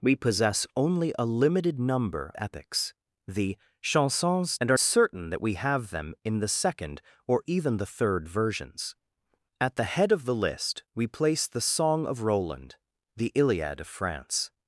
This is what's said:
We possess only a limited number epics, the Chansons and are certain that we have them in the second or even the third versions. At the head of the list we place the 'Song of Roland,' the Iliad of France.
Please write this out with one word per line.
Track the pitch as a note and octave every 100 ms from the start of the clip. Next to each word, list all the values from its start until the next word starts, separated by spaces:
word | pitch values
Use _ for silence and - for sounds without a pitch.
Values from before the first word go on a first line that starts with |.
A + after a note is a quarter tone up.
We | B2+
possess | C3+ A#2+ G2+ A2 - -
only | - D3+ F3+ E3 -
a | A#2
limited | A2+ C#3+ F3+ F3 C#3
number | B2+ C3 A2 D#2+ C#2 -
epics, | G#2 - - - - _ _ _ -
the | G2 G2 F#2+ _ _
Chansons | - D#3 C#3 - F3 F#3 F3+ -
and | A#2+
are | C3
certain | - A#3 A#3+ F#2 E2
that | -
we | A2
have | F#2+ C#3 C#3 A2
them | D#2+ D2+ -
in | A2 A2
the | G#2
second | - F#3 - D2+ D2 _ _ -
or | B2 -
even | F3+ D3+ G#2+
the | G2+
third | - A2+ F#2 D#2+
versions. | G2 A2 G2 C2+ - - - _ _ _ _ _ _
At | C3
the | - G#2 -
head | G3+
of | G3+
the | B2 A#2+
list | F#2+ - - - _
we | - A#2
place | - D#3 D#3+ -
the | A#2+
'Song | - - D#3+ D#3 D#3+
of | B2+
Roland,' | A2 G#2 F2 C2 C2+ - _ _ _ -
the | A#2
Iliad | C#3 C#3 F#2 D2+ C#2+
of | D2+
France. | - F#2 D2 - - - _